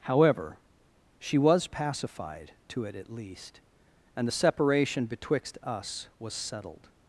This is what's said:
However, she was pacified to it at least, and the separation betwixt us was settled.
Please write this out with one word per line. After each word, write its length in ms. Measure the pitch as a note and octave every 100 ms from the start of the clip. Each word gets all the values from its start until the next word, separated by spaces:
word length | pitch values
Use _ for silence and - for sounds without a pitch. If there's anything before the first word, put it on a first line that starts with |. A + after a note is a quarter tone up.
However, 580 | - C3 D#3+ G#2+ D#2 - _ _ _ _ _ _
she 180 | - D3
was 300 | D3 F3+ -
pacified 840 | - D3 C#3 C3 - D#2+ D#2 D2+ - -
to 140 | C3
it 120 | G#2+
at 140 | G2+ F#2
least, 520 | A#2 G2+ F#2 - - _ _ _ _ _
and 120 | - A#2+
the 60 |
separation 760 | - E3+ - C#3+ C#3+ C#3 - A2+
betwixt 520 | A#2 - C#3 - -
us 460 | - G#2+ - - - _
was 160 | A2+
settled. 560 | - - A2+ F2 D#2+ - _